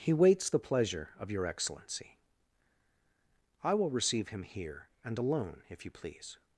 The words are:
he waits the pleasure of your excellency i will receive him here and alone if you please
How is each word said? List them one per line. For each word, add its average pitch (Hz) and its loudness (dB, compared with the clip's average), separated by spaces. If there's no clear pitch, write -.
he 160 2
waits 185 6
the - 2
pleasure 101 0
of 95 -8
your 98 -2
excellency - -8
i 170 2
will 202 2
receive 117 0
him 98 -8
here 80 -10
and 117 -6
alone 123 -2
if - -14
you 87 -10
please - -14